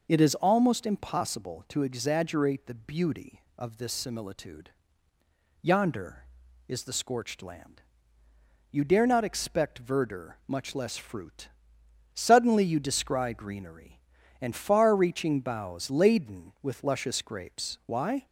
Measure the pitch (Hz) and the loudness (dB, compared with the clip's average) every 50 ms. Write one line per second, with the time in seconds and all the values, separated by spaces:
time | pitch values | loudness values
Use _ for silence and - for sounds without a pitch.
0 | _ - 165 156 156 143 - - - 190 214 233 247 247 233 - - 220 202 - | _ 2 4 6 6 4 4 2 2 4 4 6 6 4 2 0 -2 -4 -4 -4
1 | - - - 170 185 - - 113 98 90 82 80 - _ - 151 139 131 127 123 | -6 -6 -4 -4 -4 -4 -8 -10 -10 -12 -12 -12 -16 _ -2 -2 -2 -2 -4 -4
2 | 113 147 151 160 170 160 - 151 143 139 139 135 _ - 120 113 110 - 147 165 | -2 -2 0 0 -2 -2 0 0 0 0 0 -2 _ -14 -16 -16 -14 -10 -4 -2
3 | 180 160 123 90 - - - _ _ _ _ - 120 117 110 110 127 113 - - | -2 -2 -2 -4 -10 -18 -20 _ _ _ _ -12 -12 -12 -10 -10 -8 -8 -6 -6
4 | - 131 117 113 107 98 98 - - 98 78 78 80 - _ _ _ _ _ _ | -6 -6 -8 -8 -10 -10 -14 -14 -16 -16 -16 -16 -18 -20 _ _ _ _ _ _
5 | _ _ _ _ _ _ _ _ _ _ _ _ - 156 180 202 202 170 120 107 | _ _ _ _ _ _ _ _ _ _ _ _ 2 4 4 4 4 2 0 -2
6 | 90 80 - - - - - - - - - _ _ - 127 120 - 131 123 - | -8 -10 -12 -18 -20 -20 -20 -20 -20 -20 -20 _ _ -8 -8 -8 -6 -6 -8 -8
7 | - - 127 117 101 - - - 95 90 87 85 - - - - _ _ _ _ | -6 -6 -6 -6 -6 -8 -12 -12 -12 -14 -14 -16 -18 -20 -20 -20 _ _ _ _
8 | _ _ _ _ _ _ _ _ _ _ _ _ _ _ - 143 143 139 185 208 | _ _ _ _ _ _ _ _ _ _ _ _ _ _ -2 -2 2 4 4 4
9 | 233 254 247 233 220 185 - - - - - 175 151 - _ - 123 117 135 139 | 6 4 4 2 0 -2 -6 -6 -8 -2 0 0 0 0 _ -18 -6 -2 0 0
10 | 131 107 104 90 82 80 - _ _ - 135 135 - - - 143 123 110 - - | 0 -2 -4 -14 -14 -16 -20 _ _ -6 -6 -6 -6 -8 -8 -8 -8 -8 -10 -12
11 | - - - 104 85 82 _ - - - _ _ _ _ _ _ _ _ _ _ | -12 -12 -12 -12 -12 -12 _ -20 -20 -20 _ _ _ _ _ _ _ _ _ _
12 | _ _ _ - - - 226 247 233 240 226 208 196 175 160 151 139 139 - - | _ _ _ -6 6 8 8 8 8 6 4 4 2 2 0 0 0 -2 -4 -4
13 | - - 139 127 127 120 113 - 107 101 101 101 95 85 82 80 - - - _ | -2 -2 -2 -2 -2 -4 -6 -8 -8 -8 -8 -8 -10 -14 -16 -18 -20 -20 -20 _
14 | _ _ _ _ _ _ _ _ 131 123 113 - - - 202 214 226 220 214 196 | _ _ _ _ _ _ _ _ -8 -6 -6 -8 2 4 6 6 8 6 6 6
15 | 180 175 165 - - 156 147 135 127 127 117 110 104 90 87 85 - - 135 147 | 4 2 2 -2 0 0 0 0 0 -4 -6 -6 -6 -8 -8 -10 -8 -4 2 6
16 | 185 214 226 214 143 107 98 90 82 - _ _ - 139 123 - - 139 135 - | 6 6 6 4 0 -4 -14 -14 -14 -18 _ _ -6 -6 -6 -2 -2 -2 -2 0
17 | - 127 - - - - 110 98 87 - _ - - - - _ _ - 113 120 | -2 -4 -4 -4 -6 -6 -10 -10 -10 -12 _ -10 -10 -10 -10 _ _ -6 -4 -4
18 | 143 196 262 277 _ _ | -2 -2 -4 -6 _ _